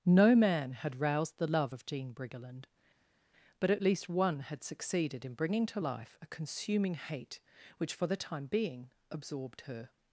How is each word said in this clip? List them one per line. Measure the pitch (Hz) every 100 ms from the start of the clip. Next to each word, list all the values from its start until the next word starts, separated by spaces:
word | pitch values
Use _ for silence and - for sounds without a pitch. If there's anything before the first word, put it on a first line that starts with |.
No | 180 180 208
man | 240 214 165 131
had | 127 151 127
roused | 147 147 160 -
the | 160
love | 160 135
of | 127
Jean | - 143 131
Briggerland, | 117 127 127 127 127 135 _ _ _ _ _ _ _ _ _
but | 185
at | 202
least | 190 190 -
one | 175 185 143
had | 135 147
succeeded | - 156 - 180 156 127
in | 131
bringing | 120 160 214 226
to | 214
life | 156 113 120 -
a | -
consuming | - 156 - - 208 190 165
hate | - 147 - - _ - - _
which, | 160
for | - 170
the | 190
time | - - 139
being, | 220 208 123 127 _ _
absorbed | 156 - 143 131 -
her. | - 117 113 _ _